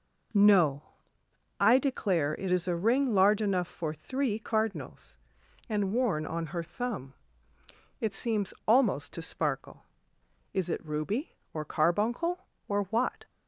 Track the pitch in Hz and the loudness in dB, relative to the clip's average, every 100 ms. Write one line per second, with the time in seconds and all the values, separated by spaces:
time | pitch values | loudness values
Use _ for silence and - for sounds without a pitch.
0 | _ _ _ 202 208 196 151 139 - _ | _ _ _ 4 6 6 4 -2 -16 _
1 | _ _ _ _ _ _ 208 254 277 - | _ _ _ _ _ _ 4 4 2 -2
2 | 214 175 147 - 185 180 - 170 202 262 | 0 2 0 -2 0 0 0 0 0 0
3 | 277 202 196 214 208 190 180 - 156 156 | 2 4 4 2 0 -2 -4 -6 -6 -6
4 | - 254 277 220 - 214 220 156 131 143 | -8 -2 -2 -2 -2 -2 -2 -4 -10 -12
5 | - - _ _ _ _ - 214 196 226 | -20 -20 _ _ _ _ -6 -2 0 0
6 | 247 156 156 165 156 170 165 - 247 175 | 0 0 -2 -4 -4 -6 -8 -6 -4 -4
7 | 135 - _ _ _ _ - - _ _ | -8 -18 _ _ _ _ -20 -20 _ _
8 | 220 - 233 214 196 - - 247 233 139 | -6 -4 -2 -2 -2 -6 2 4 4 -2
9 | - - - - 156 131 - 143 _ _ | -6 -8 -8 -2 -2 -2 -10 -18 _ _
10 | _ _ _ _ _ - 170 165 156 151 | _ _ _ _ _ -4 -2 -6 -4 -4
11 | 151 226 - _ _ 156 156 - 160 175 | -2 -4 -4 _ _ -8 -6 0 2 2
12 | 226 233 339 359 _ _ - 208 - 220 | -2 -2 -4 -4 _ _ -4 -4 0 -2
13 | 247 - - _ | -2 -6 -20 _